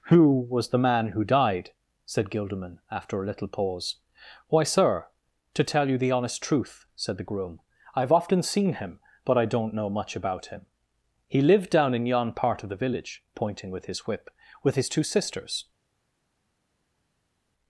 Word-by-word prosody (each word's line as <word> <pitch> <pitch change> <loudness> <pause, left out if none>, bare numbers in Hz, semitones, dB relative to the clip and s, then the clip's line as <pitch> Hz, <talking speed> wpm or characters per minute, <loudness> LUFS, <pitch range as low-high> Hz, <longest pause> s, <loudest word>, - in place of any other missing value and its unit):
"Who 145 -7 +7
was 120 -2 -1
the 125 - +3
man 120 -3 +3
who 110 0 -1
died?" 105 -7 +2 0.3
said 105 -3 -2
Gilderman, 95 -5 -6
after 100 - -5
a 95 - -5
little 100 0 -6
pause. 95 -3 -3 0.5
"Why, 160 0 +5
sir, 190 +5 +3 0.4
to - - +3
tell 145 -3 +2
you 130 -1 +2
the 130 0 +2
honest 120 -1 -1
truth," - - -2
said - - -4
the - - -7
groom, 95 -5 -7 0.3
"I've - - 0
often 170 +2 +5
seen 195 0 +1
him, 100 -9 -10 0.3
but 130 - +3
I 120 - +5
don't 110 -1 -2
know 105 -1 -3
much 105 +1 -4
about 95 -3 -4
him. - - -15 0.6
He 135 - +2
lived 190 +6 +6
down 145 -7 +5
in 120 0 -1
yon 120 -2 +1
part 120 -1 -1
of 105 - -10
the 100 - -8
village" 130 -1 -4
pointing 105 -3 -6
with 90 -1 -9
his - - -7
whip - - -6 0.3
"with 140 0 +2
his 130 - +2
two 155 - +1
sisters. 205 +4 -2
120 Hz, 175 wpm, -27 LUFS, 100-140 Hz, 0.6 s, Who